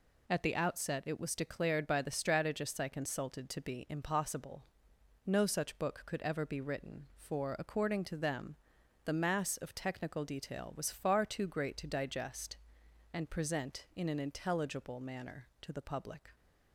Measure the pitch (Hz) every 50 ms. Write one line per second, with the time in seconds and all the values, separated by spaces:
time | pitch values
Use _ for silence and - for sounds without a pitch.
0 | _ _ _ - _ - 180 165 - 160 - - 170 175 - - - - 143 139
1 | - 151 156 - 170 160 - - 160 - - - 170 165 156 151 151 - 151 143
2 | 135 147 - - - - 160 156 156 156 147 - 147 - - - 143 139 - 147
3 | 135 - - - 135 127 - 139 127 - - 160 - - 127 123 - - 156 147
4 | 139 147 156 151 151 - - 143 - 135 - 143 - - _ _ _ - - _
5 | - - - _ _ 196 190 202 208 196 - - 147 - - - 160 147 - -
6 | - - 170 - - 151 156 156 156 - 147 139 131 143 143 - - - - -
7 | 143 - - - - - 160 143 139 135 135 - 170 - - 214 208 214 214 196
8 | 180 - 170 151 160 151 135 123 104 - 147 - _ _ - _ _ _ _ _
9 | _ - 156 160 170 170 190 202 190 - - - - - - - - 190 180 -
10 | - 156 - 160 151 - 143 135 - - 127 127 - - - - - - - -
11 | - 185 196 214 214 - - - 202 175 - 160 143 135 - - - 147 - 139
12 | 139 131 - 131 113 131 - - - - - - - - - - - - - -
13 | - - - 170 160 - - 170 156 147 165 156 127 139 - - - _ - 185
14 | 180 160 151 147 139 143 - - - 190 175 165 151 135 - 135 - - 123 123
15 | 131 131 131 127 123 123 - 123 120 - _ _ - - 139 135 - - 139 131
16 | - - - 151 _ - - _ _ _ _ _ _ _